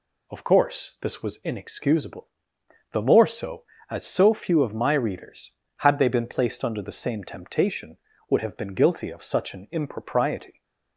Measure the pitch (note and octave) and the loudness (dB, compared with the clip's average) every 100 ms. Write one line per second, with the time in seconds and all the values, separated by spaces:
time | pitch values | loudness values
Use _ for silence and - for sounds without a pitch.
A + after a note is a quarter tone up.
0 | _ _ _ G#2+ - G3 A2 - - _ | _ _ _ -12 2 4 4 -6 -12 _
1 | G#2+ - G#2+ - F3 A2+ - - C#3 D#3 | -6 -4 -8 -6 -8 -8 -8 -4 2 0
2 | A2 - _ _ _ _ _ _ _ A2 | 0 -14 _ _ _ _ _ _ _ -2
3 | A2+ G3+ F#3+ - F2 E2+ _ _ _ A#2 | 6 6 6 2 -6 -10 _ _ _ -6
4 | - - G3+ G#3+ - E3 A#2+ A2 B2+ D3 | -4 4 4 4 2 2 2 0 0 2
5 | A#2 F2+ - - - _ _ _ C#3+ C#3 | 0 -4 -10 -18 -20 _ _ _ 2 4
6 | C3 A#2+ A#2 - A#2+ - B2 G#2+ G2 - | 2 2 -2 -2 -2 -2 -4 -4 -6 -6
7 | - A2 F#2+ F#2 F2 - G3 - - A#2+ | -6 -6 -8 -12 -6 0 0 -2 -14 -20
8 | _ _ _ - G#2+ - G2+ F#2+ D3 F3 | _ _ _ 0 0 -6 -8 2 2 2
9 | F2+ E2 - A#2+ - F#2+ F#2+ D#3+ D3+ - | -8 -8 -4 -4 -4 -14 -8 -6 -6 -8
10 | - B2 C#3 G#2 - _ _ _ _ | -2 0 0 -2 -10 _ _ _ _